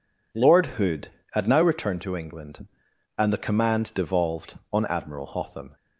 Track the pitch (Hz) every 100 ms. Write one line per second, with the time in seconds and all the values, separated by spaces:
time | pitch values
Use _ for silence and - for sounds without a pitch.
0 | _ _ _ 113 131 175 151 - 95 80
1 | - _ _ 107 104 139 175 156 107 90
2 | 95 90 80 80 76 71 - _ _ _
3 | _ - 107 104 - 107 113 110 110 -
4 | 80 90 85 82 - - _ 107 110 85
5 | 76 73 69 90 - - 69 71 _